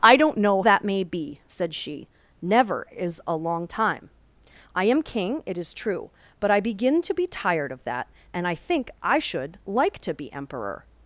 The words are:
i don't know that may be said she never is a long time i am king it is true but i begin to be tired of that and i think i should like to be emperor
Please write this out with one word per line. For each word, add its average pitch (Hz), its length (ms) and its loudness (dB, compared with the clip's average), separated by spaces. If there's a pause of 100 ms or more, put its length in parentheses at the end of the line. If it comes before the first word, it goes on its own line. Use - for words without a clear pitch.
i 240 120 10
don't 311 220 4
know 202 260 2
that 196 240 4
may 196 180 0
be 160 440 -6
said 165 280 -6
she - 340 -10 (320)
never 190 540 2
is 175 320 -4
a 165 80 0
long 165 320 -2
time 190 440 -2 (640)
i 185 100 0
am 262 180 4
king 226 440 -4
it 180 100 -6
is - 160 -8
true - 380 -6 (280)
but 208 120 0
i 208 100 4
begin 240 400 2
to 339 140 -4
be 359 120 0
tired 156 460 -2
of 131 100 -14
that 123 260 -6 (240)
and 180 140 -2
i 175 80 -2
think 285 360 -4 (120)
i 240 160 2
should 156 480 -6
like 254 320 0
to 160 160 -4
be 139 180 -12
emperor 127 540 -8 (180)